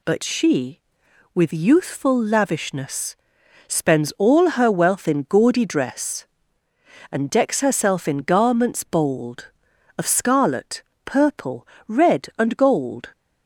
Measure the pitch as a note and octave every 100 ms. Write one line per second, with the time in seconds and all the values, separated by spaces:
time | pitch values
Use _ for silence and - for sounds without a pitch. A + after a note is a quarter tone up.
0 | - D#3 - - E4 G#3 B2+ D#3 _ _
1 | _ _ _ F3+ E3+ D#3+ F3+ E4 - -
2 | C#4 B3+ G#3+ A3 G3 D#3+ - C#3 C3+ -
3 | - - _ _ _ _ _ - - D#3
4 | D3 - G3+ D4+ F4+ A#3+ A#3+ F3+ E3+ G3
5 | - D3 C3+ G3 A#3+ B3 G#3+ D3+ B2 -
6 | - - _ _ _ _ _ _ _ -
7 | - C#3+ C#3 - - - C#4 - G#3 F#3
8 | - D3+ C#3 F3+ A#3+ A#3+ A#3+ - - E3+
9 | D3 B2+ A#2+ A#2+ - _ _ _ _ -
10 | E3 - B3 C4+ A3 A#2+ - - _ _
11 | - C4+ D4 - C3+ A#2+ _ - - A3
12 | E4+ F3 - - A3+ A#3 C#4 G3+ B2 A2+
13 | - _ _ _